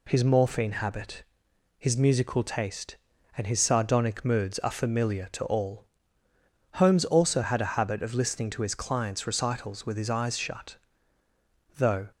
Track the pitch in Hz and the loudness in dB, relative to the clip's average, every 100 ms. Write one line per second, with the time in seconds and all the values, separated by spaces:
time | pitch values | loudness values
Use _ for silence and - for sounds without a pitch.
0 | - 131 127 131 127 - 110 98 107 104 | 0 2 6 6 4 0 -2 -2 -4 -6
1 | 107 - - _ _ _ _ _ 131 120 | -12 -16 -20 _ _ _ _ _ -2 4
2 | 139 127 123 123 117 - 101 - - - | 4 4 2 0 -2 -4 -4 -6 -14 -18
3 | _ _ _ - 101 117 - 117 110 120 | _ _ _ -8 -4 0 4 2 4 2
4 | 117 104 123 117 98 - 117 - 120 117 | 2 -2 0 2 0 -2 -4 -2 -2 0
5 | 113 98 90 - - 110 98 104 _ _ | 0 -2 -6 -8 -2 -2 -2 -8 _ _
6 | _ _ _ _ _ _ _ - 185 185 | _ _ _ _ _ _ _ 4 6 6
7 | - 165 170 - 110 120 104 - 107 107 | 6 4 4 0 0 -2 0 0 -2 -2
8 | 113 120 123 - 110 - 104 - - 127 | -2 -2 -2 -2 -6 -4 -4 -4 -4 -2
9 | 107 95 - - 123 120 - 101 - 107 | -2 -4 -4 -2 -2 -4 -8 -10 -6 -4
10 | 110 117 120 - - - - - _ _ | -2 -2 -2 -4 -8 -10 -14 -20 _ _
11 | _ _ _ _ _ _ _ - 123 98 | _ _ _ _ _ _ _ 0 2 2
12 | 98 _ | -4 _